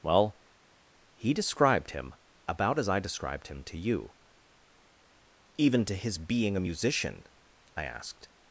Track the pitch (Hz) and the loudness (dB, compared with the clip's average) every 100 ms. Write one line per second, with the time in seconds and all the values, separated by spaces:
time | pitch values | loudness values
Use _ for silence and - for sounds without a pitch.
0 | 80 90 107 - _ _ _ _ _ _ | 6 4 4 -2 _ _ _ _ _ _
1 | _ - 113 151 - - 139 104 - 73 | _ -6 -2 0 -2 4 4 4 -2 -10
2 | 64 - _ _ - 85 98 151 101 98 | -10 -14 _ _ -8 0 0 2 0 0
3 | 98 - 67 71 - 69 67 82 104 104 | -2 -6 -6 -6 -10 -14 -12 -6 -2 -2
4 | - - - _ _ _ _ _ _ _ | -4 -18 -20 _ _ _ _ _ _ _
5 | _ _ _ _ - - 147 123 104 95 | _ _ _ _ -14 2 4 4 2 -2
6 | 113 82 80 120 107 98 92 82 113 - | -4 -6 -2 0 2 0 -2 0 0 0
7 | - 50 - - _ _ - - 69 58 | -4 -8 -18 -20 _ _ -12 -10 -8 -10
8 | - - - _ _ | -14 -16 -20 _ _